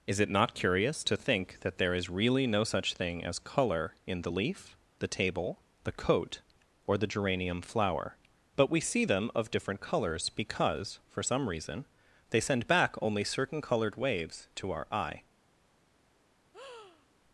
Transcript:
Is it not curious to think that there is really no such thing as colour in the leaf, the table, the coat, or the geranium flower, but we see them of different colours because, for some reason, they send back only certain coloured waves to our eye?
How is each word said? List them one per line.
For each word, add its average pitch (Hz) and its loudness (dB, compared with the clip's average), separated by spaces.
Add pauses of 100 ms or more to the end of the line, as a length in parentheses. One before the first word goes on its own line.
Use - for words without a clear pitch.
Is 98 0
it 104 4
not 101 4
curious 101 2
to 104 2
think 98 0
that 92 -4
there 90 4
is 90 0
really 123 2
no 107 4
such - 0
thing 85 -4
as 87 -4
colour 82 0 (140)
in 90 -4
the 107 -2
leaf, 101 -4 (240)
the 98 -2
table, 92 -2 (240)
the - -4
coat, - 0 (460)
or 101 2
the 104 0
geranium 90 -2
flower, 98 -2 (380)
but 139 4
we 160 2
see 240 0
them 110 2
of 113 0
different - -2
colours 92 -2
because, 98 -2 (100)
for 101 -6
some 127 0
reason, 85 -6 (440)
they 113 4
send 120 0
back 165 4
only 104 0
certain 135 -2
coloured 110 0
waves 110 -4
to 95 -6
our 80 -6
eye? 90 -4 (2000)